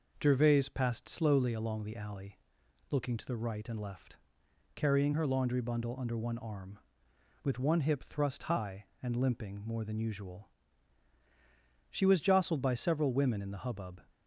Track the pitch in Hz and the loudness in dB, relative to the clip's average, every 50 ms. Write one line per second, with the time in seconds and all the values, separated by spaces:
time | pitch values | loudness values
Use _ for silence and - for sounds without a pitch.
0 | _ _ _ - - 147 139 127 151 151 147 139 135 - _ - 131 123 117 - | _ _ _ 0 4 4 4 6 6 6 6 6 4 0 _ -2 0 0 -2 -4
1 | _ - - - 165 151 147 139 127 123 113 110 110 113 110 107 104 104 107 107 | _ -10 -4 0 2 4 4 4 4 2 0 -2 -2 -2 -2 -2 -4 -6 -6 -8
2 | 107 104 104 98 98 101 - _ _ _ _ _ _ _ _ _ _ _ - 135 | -8 -8 -8 -8 -10 -12 -14 _ _ _ _ _ _ _ _ _ _ _ -2 -2
3 | - 127 120 110 - - 127 110 117 117 107 104 104 - 113 107 107 101 95 - | 0 -2 -4 -4 -4 -6 -6 -4 -4 -4 -4 -4 -6 -6 -6 -6 -6 -6 -8 -10
4 | - - - _ _ _ _ _ _ _ _ _ _ _ _ - 156 143 139 139 | -16 -20 -20 _ _ _ _ _ _ _ _ _ _ _ _ 0 2 2 4 4
5 | 143 147 147 160 160 135 131 131 131 123 123 127 120 120 117 117 113 117 123 139 | 4 2 2 0 0 2 2 2 2 2 0 0 0 0 -2 -2 -2 -4 -4 -4
6 | 127 117 117 113 110 120 117 117 113 110 104 98 95 95 101 - _ _ _ _ | -4 -2 -2 -2 -2 -2 -4 -4 -6 -8 -8 -8 -10 -12 -14 -16 _ _ _ _
7 | _ _ _ _ _ _ _ _ - 143 120 120 127 147 165 175 135 156 151 135 | _ _ _ _ _ _ _ _ -4 -2 -2 0 0 2 2 2 2 2 0 0
8 | - - - - 147 143 - - - - 170 120 107 101 95 98 - _ _ _ | -2 -8 -2 -2 -2 -2 -2 -6 -2 -2 -2 -2 -2 -4 -8 -10 -14 _ _ _
9 | - 123 123 117 131 131 120 - 113 98 98 101 104 110 113 113 110 104 107 110 | -4 -2 0 2 2 0 0 -2 -6 -8 -8 -8 -6 -4 -4 -4 -4 -4 -2 -2
10 | 113 113 104 101 101 92 90 92 104 _ _ _ _ _ _ _ _ _ _ _ | -2 -4 -4 -6 -10 -10 -12 -14 -16 _ _ _ _ _ _ _ _ _ _ _
11 | _ _ _ _ _ _ _ _ _ _ _ _ _ _ _ _ _ _ - - | _ _ _ _ _ _ _ _ _ _ _ _ _ _ _ _ _ _ -2 2
12 | 196 190 190 175 - 196 190 190 180 - 165 139 123 135 123 - - 175 160 143 | 4 6 6 6 6 4 4 4 4 2 -2 0 2 0 0 0 0 0 0 2
13 | 151 139 120 135 143 131 113 101 101 98 101 98 - 127 113 104 95 90 87 90 | 2 2 2 2 2 2 0 0 -4 -6 -8 -6 -6 -6 -6 -6 -8 -10 -12 -14
14 | - _ _ _ _ | -18 _ _ _ _